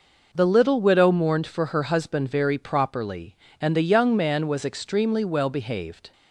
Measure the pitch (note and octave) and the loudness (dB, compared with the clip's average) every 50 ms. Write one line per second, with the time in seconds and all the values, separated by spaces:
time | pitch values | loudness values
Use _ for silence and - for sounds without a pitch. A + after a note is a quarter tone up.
0 | _ _ _ _ _ _ _ E3+ F3+ F3+ F#3+ A3+ B3 C4 C#4 B3 F#3+ G3 F#3+ F3+ | _ _ _ _ _ _ _ 0 2 4 6 4 4 4 2 2 4 4 6 6
1 | F3+ F3+ F3+ F3 E3 D#3+ D#3 D#3 D#3+ - - - D#3+ D3 - D#3 C#3 B2+ E3+ E3 | 6 4 4 2 0 0 0 -2 -4 -4 -4 -6 -6 -2 -2 -4 -2 0 -2 -2
2 | D#3+ - - D3 C#3 B2 C#3+ C#3+ C#3+ C#3+ C#3+ C#3 _ - - C#3+ C3+ - - B2+ | -2 -4 -4 -4 -4 -2 -2 -2 0 0 -2 -4 _ -4 -2 -2 -2 -2 -4 -8
3 | A2+ G2+ F#2+ F2 E2+ - _ _ _ - _ _ D3+ D#3 D#3+ D#3+ D#3+ E3 G3+ A3+ | -8 -6 -8 -10 -12 -16 _ _ _ -20 _ _ -2 0 0 0 2 2 2 2
4 | B3 B3 A#3 G#3+ E3+ D3+ D3 D3+ D#3 D3+ C#3+ C3+ - C3+ - - - - G3 G3+ | 4 2 2 0 0 0 -2 -2 -2 -2 -4 -4 -4 -8 -8 -8 -10 -4 -2 -2
5 | A3 A3+ A3 A3 G#3+ F#3 D#3+ D3 C3+ C#3 C3+ C#3+ A2 A2+ A#2+ G2 E2+ D#2+ E2 _ | 0 0 -2 -2 -2 -2 -2 -2 -2 -2 -4 -6 -6 -6 -6 -6 -6 -10 -12 _
6 | - - _ _ _ _ | -20 -20 _ _ _ _